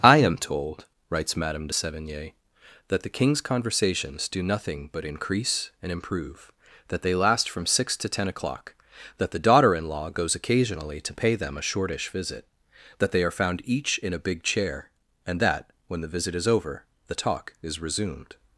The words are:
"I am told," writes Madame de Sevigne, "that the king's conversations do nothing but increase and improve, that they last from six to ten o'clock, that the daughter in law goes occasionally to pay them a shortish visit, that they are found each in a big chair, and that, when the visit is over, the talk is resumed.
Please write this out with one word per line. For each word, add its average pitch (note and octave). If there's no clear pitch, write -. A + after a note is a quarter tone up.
"I B2+
am G2+
told," D2
writes D#2+
Madame D#2
de D2+
Sevigne, D#2
"that -
the G2+
king's C#3
conversations G#2
do F#2
nothing F2+
but -
increase F#2+
and F2+
improve, E2+
that F2+
they F#2
last G#2
from F2
six -
to -
ten G2
o'clock, -
that -
the E2
daughter A#2
in D#2+
law D2+
goes E2
occasionally D#2
to -
pay A#2
them F2
a E2+
shortish -
visit, -
that G2
they F2+
are E2+
found F2+
each C3
in F#2
a E2
big F2+
chair, E2
and F2+
that, F2
when F2
the D#2+
visit F2
is F2
over, G#2
the -
talk -
is D#2
resumed. D#2+